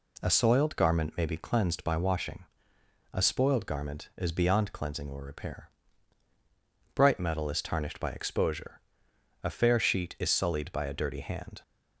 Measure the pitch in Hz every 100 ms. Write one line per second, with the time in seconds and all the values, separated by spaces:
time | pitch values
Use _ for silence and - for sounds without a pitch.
0 | _ - 95 - 113 127 156 - 85 82
1 | 78 - 80 80 - 120 95 - - 80
2 | 92 90 - - - _ _ _ _ _
3 | _ - - - 135 131 101 71 73 73
4 | - - 87 82 87 101 104 - 76 71
5 | 73 69 69 - 82 - - _ _ _
6 | _ _ _ _ _ _ _ _ _ -
7 | 139 - 87 80 76 73 - 82 73 -
8 | 73 65 - - 87 76 - - _ _
9 | _ _ _ _ 85 - 120 120 - 95
10 | 87 - 85 - 92 78 76 76 71 69
11 | 73 69 - 85 - - _ _ _ _